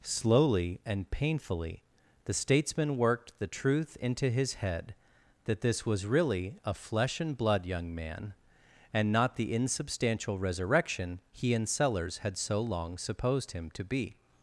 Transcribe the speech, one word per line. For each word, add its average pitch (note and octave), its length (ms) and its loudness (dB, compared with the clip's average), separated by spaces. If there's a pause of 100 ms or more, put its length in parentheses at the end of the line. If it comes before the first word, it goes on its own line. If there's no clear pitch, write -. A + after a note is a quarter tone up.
Slowly A2 800 4
and G2 260 -4
painfully F#2 720 -2 (420)
the - 80 -2
statesman D3 640 2
worked A#2+ 420 2
the G2+ 80 -2
truth C#3+ 520 0
into B2 300 0
his B2+ 260 0
head F2 380 -4 (520)
that A2 160 0
this A#2 240 0
was G#2 200 0
really A2 480 2 (100)
a G2+ 100 -2
flesh - 460 -2
and D#3+ 180 -2
blood G#2 280 2
young E2+ 300 -4
man, E2 380 -8 (600)
and G#2+ 180 4
not A#2 240 4
the A2+ 180 -2
insubstantial A2+ 840 -2
resurrection F#2 840 0 (140)
he A#2+ 200 0
and A2+ 140 0
Sellers G2 500 0
had G2 200 -4
so G#2 240 -2
long F2+ 360 -2
supposed B2 560 -2
him E2+ 200 -6
to G2+ 100 -8
be. A2+ 340 -4 (260)